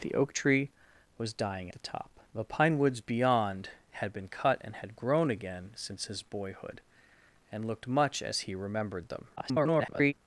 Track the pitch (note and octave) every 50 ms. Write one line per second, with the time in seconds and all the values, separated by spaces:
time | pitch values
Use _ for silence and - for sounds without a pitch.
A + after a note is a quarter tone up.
0 | - - - B2 C#3+ C#3+ - - - C#3+ C3+ C3+ C#3 C#3 _ _ - _ _ _
1 | _ _ _ - A#2 A2 - - A2+ G2+ F#2+ F#2+ F#2 F2 - - - - - -
2 | - - _ - - _ - A2 A2 _ - - D3+ D#3+ D#3+ C#3+ C#3+ C#3 B2+ A2+
3 | - - A#2+ A#2 B2+ B2+ B2+ A#2 G#2+ G2+ G2 F#2+ F#2+ - - - _ _ - -
4 | A2+ G2+ G2 G#2 F#2+ F#2 - - - C#3 B2+ - - G2+ A2 - - G2+ A2 -
5 | A#2 B2 C#3+ D#3+ E3 C#3+ A2 F#2 - F#2 F#2 F2+ F2+ G2 - - - - G2+ -
6 | - - G2+ F#2 - _ - G#2 G2 F#2+ F#2 - - - - - _ _ _ -
7 | _ _ - _ _ _ _ _ _ _ - A2 A2 A2+ A2 - - B2 B2+ C#3+
8 | D3 C#3 - - - - - - - - F#2+ F#2 G2 G2+ G#2 A2 G#2+ G2+ G2 F2+
9 | - - - - - - - - - - C3 D#3 D3 D#3 E3 D#3 - - - -
10 | C#3+ C#3+ C#3+ _ _